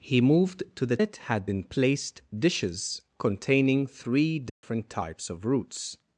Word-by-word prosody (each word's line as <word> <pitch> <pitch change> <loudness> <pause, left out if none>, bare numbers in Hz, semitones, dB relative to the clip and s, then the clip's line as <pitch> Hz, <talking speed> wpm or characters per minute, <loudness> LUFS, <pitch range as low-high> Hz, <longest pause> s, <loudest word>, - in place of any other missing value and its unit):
He 125 -3 +3
moved 175 +9 +5
to 130 - -1
the 120 - +1
it 215 0 +1
had 105 -5 -1
been 100 -1 -3
placed 135 +5 0 0.2
dishes 110 - 0 0.2
containing 135 +5 +3
three 140 +4 0
different 115 -2 -7
types 80 +2 -6
of 90 +4 -10
roots. 130 0 -2
130 Hz, 145 wpm, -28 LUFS, 110-140 Hz, 0.2 s, moved